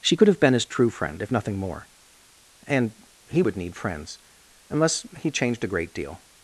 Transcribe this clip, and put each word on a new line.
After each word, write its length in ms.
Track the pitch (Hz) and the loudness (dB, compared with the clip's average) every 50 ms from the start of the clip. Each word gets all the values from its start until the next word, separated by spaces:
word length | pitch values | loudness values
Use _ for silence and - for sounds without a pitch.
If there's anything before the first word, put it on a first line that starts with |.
She 160 | - - - | 2 0 4
could 140 | - 220 208 | 6 6 6
have 100 | 185 - | 6 6
been 140 | 156 135 127 | 4 4 4
his 120 | 117 - | 4 0
true 240 | - - - 123 117 | -2 2 2 2 2
friend, 320 | - - 92 71 76 - | 2 -2 -6 -6 -4 -8
if 120 | 104 - | -6 -2
nothing 260 | 127 110 - 110 101 | -2 -2 -2 -2 -4
more; 300 | 98 95 92 78 - - _ - _ _ _ _ _ _ _ _ _ _ _ _ _ - | -4 -4 -6 -6 -10 -12 _ -20 _ _ _ _ _ _ _ _ _ _ _ _ _ -6
and 240 | - 143 131 120 110 - - - _ _ _ _ - | -2 0 0 0 -2 -4 -12 -20 _ _ _ _ -2
he 120 | - 165 | 0 2
would 160 | 185 107 - | 2 2 0
need 220 | 98 87 87 85 | -2 -8 -8 -8
friends, 420 | - - 107 85 76 76 - - - _ _ _ _ _ _ _ - _ _ | -6 -6 -6 -6 -6 -10 -14 -16 -20 _ _ _ _ _ _ _ -20 _ _
unless 380 | 143 147 156 165 - - - - - - | 0 2 2 2 0 -2 -6 -12 -18 -6
he 120 | - 156 | -6 -4
changed 320 | 143 - 131 120 120 - | -2 0 0 0 0 -2
a 60 | - 95 | -4 -2
great 260 | 98 87 82 - _ | -2 -4 -4 -4 _
deal. 240 | - 73 69 - - _ _ _ _ | -8 -8 -8 -10 -16 _ _ _ _